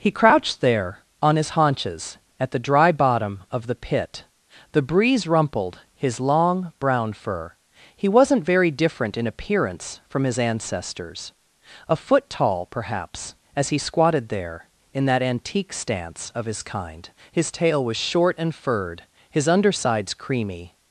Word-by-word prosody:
He 210 Hz, -, +3 dB
crouched 225 Hz, +9 st, +5 dB
there 105 Hz, -, +1 dB, 0.2 s
on 150 Hz, 0 st, +5 dB
his 155 Hz, -1 st, 0 dB
haunches, 135 Hz, -, 0 dB, 0.2 s
at 130 Hz, -, -2 dB
the 135 Hz, -5 st, -4 dB
dry 145 Hz, +5 st, +7 dB
bottom 115 Hz, -, +1 dB
of 120 Hz, -2 st, -5 dB
the 125 Hz, -, -3 dB
Pit. -, -, -4 dB, 0.5 s
The 150 Hz, -, +3 dB
breeze 195 Hz, -, +3 dB
rumpled 150 Hz, -, +1 dB, 0.2 s
his 130 Hz, -5 st, -3 dB
long, 165 Hz, +6 st, +2 dB
brown 125 Hz, -5 st, 0 dB
fur. 90 Hz, -6 st, -8 dB, 0.4 s
He 200 Hz, -, -1 dB
wasn't 260 Hz, +3 st, +6 dB
very 180 Hz, -1 st, +4 dB
different 140 Hz, -8 st, -1 dB
in 115 Hz, 0 st, -2 dB
appearance 115 Hz, -, -3 dB
from 140 Hz, -, -1 dB
his 130 Hz, -1 st, -1 dB
ancestors. 115 Hz, -3 st, -5 dB, 0.5 s
A 160 Hz, -, +3 dB
foot 275 Hz, -, +2 dB
tall, 90 Hz, -2 st, 0 dB
perhaps, -, -, -8 dB, 0.2 s
as 140 Hz, -1 st, 0 dB
he 150 Hz, -, +1 dB
squatted 155 Hz, -4 st, +2 dB
there 85 Hz, -5 st, -8 dB, 0.2 s
in 135 Hz, 0 st, -1 dB
that 130 Hz, -1 st, +3 dB
antique 130 Hz, -, -3 dB
stance 85 Hz, -8 st, -6 dB
of 120 Hz, -1 st, -6 dB
his 110 Hz, -2 st, -5 dB
kind. 85 Hz, -5 st, -10 dB, 0.2 s
His 165 Hz, -3 st, 0 dB
tail 160 Hz, -6 st, +1 dB
was 115 Hz, -1 st, -3 dB
short 175 Hz, -, +2 dB
and 165 Hz, -2 st, -2 dB
furred, 90 Hz, -8 st, -4 dB, 0.3 s
his 155 Hz, 0 st, 0 dB
undersides 165 Hz, -, +2 dB
creamy. 95 Hz, -9 st, -6 dB
135 Hz, 150 wpm, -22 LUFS, 110-165 Hz, 0.5 s, dry